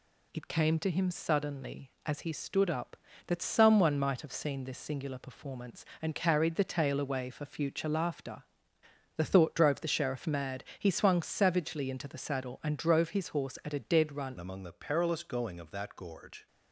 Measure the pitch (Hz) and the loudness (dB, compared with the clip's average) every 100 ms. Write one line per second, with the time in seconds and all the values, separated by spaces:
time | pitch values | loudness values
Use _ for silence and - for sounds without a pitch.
0 | _ _ _ - - - 156 160 - 147 | _ _ _ -12 -4 0 2 2 0 0
1 | 185 - - 151 147 139 127 131 135 _ | -2 -4 0 0 0 -6 -10 -12 -14 _
2 | - 147 170 147 - 190 185 131 - - | -6 -4 -4 -8 -2 0 0 -2 -6 -14
3 | _ - - 175 - - 220 214 165 143 | _ -20 -6 -4 -2 6 8 8 6 4
4 | 139 127 135 - 151 135 131 - - 143 | 0 -2 -8 -6 -6 -4 -6 -8 -6 -6
5 | 135 127 - - 143 127 123 - - - | -4 -8 -12 -12 -10 -8 -10 -14 -20 -6
6 | 160 - 170 151 165 165 180 - 147 139 | -4 0 2 4 2 2 0 2 2 2
7 | 135 131 127 - 143 - 139 - 156 156 | 0 -2 -4 -8 -10 -4 -4 -2 -2 0
8 | 170 - - 110 _ _ _ _ - _ | -2 -4 -12 -12 _ _ _ _ -20 _
9 | _ - 156 190 160 - 151 139 165 - | _ -4 4 6 6 6 4 4 -4 -2
10 | 135 131 - 143 139 131 - - 202 - | -2 -2 -2 -2 -2 -6 -12 0 0 4
11 | 202 180 - - 190 175 156 151 131 131 | 4 4 0 2 4 4 -2 -4 -4 -4
12 | 139 - - 135 131 127 156 147 165 160 | -8 -10 -4 -4 -4 -4 -2 0 4 4
13 | 165 202 - 147 135 - 151 147 - 165 | 4 -2 -2 -2 -2 -6 -6 -6 2 4
14 | 156 139 135 110 90 95 92 - - 156 | 4 -2 -6 -6 -6 -6 -8 -10 -4 0
15 | 170 160 - 123 113 87 82 98 104 - | 0 -2 -4 -4 -2 -6 -8 -8 -8 -8
16 | 87 80 - - _ _ _ | -12 -12 -16 -18 _ _ _